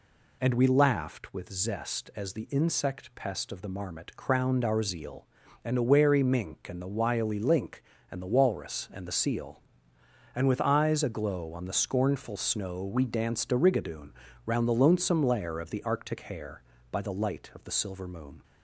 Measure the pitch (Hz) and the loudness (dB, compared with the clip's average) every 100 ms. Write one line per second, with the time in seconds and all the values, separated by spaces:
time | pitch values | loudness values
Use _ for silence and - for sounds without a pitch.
0 | _ _ _ _ 131 120 131 131 143 101 | _ _ _ _ 2 4 4 6 4 2
1 | 76 - - 95 87 92 107 92 76 - | -4 -12 -10 -10 -8 -4 -2 -4 -6 -10
2 | - - 98 110 110 139 165 - 139 135 | -8 -8 -6 -8 -2 0 0 0 -2 -4
3 | - - 98 95 - 92 95 95 98 80 | -16 -8 -6 -6 -8 -8 -6 -6 -6 -8
4 | - - - 127 127 127 120 110 104 87 | -12 -8 0 2 4 2 2 2 0 -4
5 | 73 69 _ _ - - 113 123 120 143 | -8 -12 _ _ -20 -10 -2 0 6 6
6 | 151 143 131 131 87 71 - 87 90 104 | 8 6 4 2 0 -8 -10 -8 -6 0
7 | 117 120 110 104 117 160 90 - _ _ | 0 2 0 0 2 2 0 -14 _ _
8 | _ 90 92 120 131 80 76 - - - | _ -8 0 4 4 2 -8 -10 -10 -10
9 | 90 - 147 101 69 - _ _ _ _ | -6 -2 -2 -2 -6 -14 _ _ _ _
10 | _ - - 127 135 127 151 147 156 156 | _ -20 -10 0 2 2 4 4 4 2
11 | 139 110 104 90 82 85 90 - - 127 | 0 -2 -2 -2 -6 -6 -4 -4 0 2
12 | 135 139 - 104 - 107 95 90 98 117 | 2 0 -4 -6 -4 -4 -4 -4 -2 0
13 | 127 110 113 117 - 123 180 131 85 78 | 0 0 -2 -2 0 4 4 2 -4 -10
14 | 73 - - - - 117 117 117 139 180 | -12 -18 -20 -10 -2 0 2 6 6 6
15 | - 165 131 120 85 80 85 107 113 113 | 2 2 2 0 -2 -4 -4 -4 -2 -4
16 | - - - 90 76 78 _ - - 98 | -4 -8 -8 -10 -10 -14 _ -20 -6 -4
17 | 101 95 107 82 - - - - 101 95 | -4 -2 -2 -4 -12 -16 -6 -4 -4 -8
18 | 92 85 73 71 _ _ | -10 -10 -12 -16 _ _